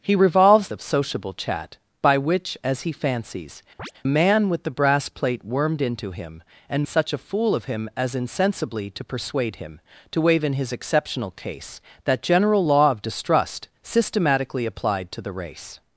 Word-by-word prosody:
He 200 - +3
revolves 190 +2 +7
of - - -8
sociable 140 -9 -2
chat, - - -6 0.3
by 140 -1 +6
which, 175 +6 -1
as 130 0 -2
he 165 -2 -3
fancies, 120 - -5 0.5
man 190 +8 +4
with 170 - -2
the - - -4
brass 140 +1 +2
plate 125 -6 -3
wormed 145 +6 -1
into 120 -6 -3
him, 80 -2 -12 0.3
and 145 +1 -2
such 155 0 0
a 145 - -2
fool 215 +7 -1
of 105 - -5
him 110 0 -5
as 130 0 -2
insensibly 125 - -2
to 100 - -9
persuade 120 -2 -4
him 75 0 -14 0.3
to 160 - 0
waive, 165 -1 +4
in 145 -2 0
his 135 -2 -3
exceptional 125 - -2
case, - - -11 0.2
that 130 - +1
general 200 +2 +4
law 150 -2 +6
of 120 -6 -4
distrust - - -1
systematically 140 - +1
applied 95 -4 -3
to - - -8
the 100 - -7
race. 85 -6 -11
140 Hz, 170 wpm, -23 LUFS, 115-165 Hz, 0.5 s, revolves